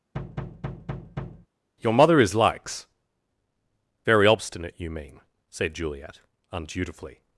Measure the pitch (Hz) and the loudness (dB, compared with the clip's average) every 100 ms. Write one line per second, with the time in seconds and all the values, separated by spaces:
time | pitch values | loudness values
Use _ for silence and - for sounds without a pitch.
0 | _ - - - - - - - - - | _ -12 -12 -12 -14 -14 -14 -14 -12 -14
1 | - - - - _ _ _ _ 117 113 | -12 -14 -14 -16 _ _ _ _ 0 4
2 | 160 165 101 107 104 - - - - _ | 6 6 4 4 2 0 -12 -14 -16 _
3 | _ _ _ _ _ _ _ _ _ _ | _ _ _ _ _ _ _ _ _ _
4 | - 110 101 110 - 90 85 - 85 80 | 2 6 6 4 0 -12 -12 -10 -10 -10
5 | 71 82 _ _ _ - 92 78 80 71 | -14 -20 _ _ _ -6 -6 -4 -8 -8
6 | 73 - _ _ _ 90 78 90 85 - | -14 -20 _ _ _ -10 -8 -6 -8 -8
7 | 71 60 _ | -18 -20 _